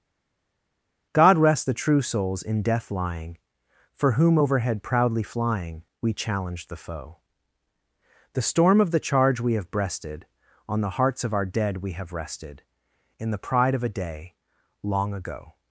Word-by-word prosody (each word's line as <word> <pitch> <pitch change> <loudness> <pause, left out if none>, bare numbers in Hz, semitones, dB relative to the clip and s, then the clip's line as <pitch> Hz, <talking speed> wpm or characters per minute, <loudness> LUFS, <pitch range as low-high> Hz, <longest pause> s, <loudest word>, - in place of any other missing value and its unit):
God 170 +2 +8
rest 155 -3 +4
the 130 - 0
true 145 +2 +2
souls 95 -6 -2
in 110 -1 -2
death 115 -1 -1
lying, 85 -3 -6 0.6
For 140 -3 +2
whom 165 +5 +5
overhead 130 -7 +1
proudly 120 -2 +1
flying 100 -7 -4 0.2
We 115 -1 -1
challenged 90 -5 -5
the - - -9
foe. 80 - -12 1.2
The 130 - -1
storm 180 - +5
of 195 -5 +3
the 165 - +3
charge 135 -2 +2
we 120 -1 0
have 95 -6 -4
breasted, 90 -7 -5 0.4
On 105 0 -1
the 100 - -2
hearts 130 +5 0
of 115 -2 -3
our 100 -1 0
dead 100 0 -2
we 95 0 -6
have 90 0 -10
rested, 80 -3 -9 0.6
In 110 0 -4
the 105 - -3
pride 125 +5 +1
of 125 -2 -2
a 120 - -1
day, 85 -3 -9 0.5
long 100 0 -2
ago. 95 -2 -10
110 Hz, 160 wpm, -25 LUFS, 95-130 Hz, 1.2 s, God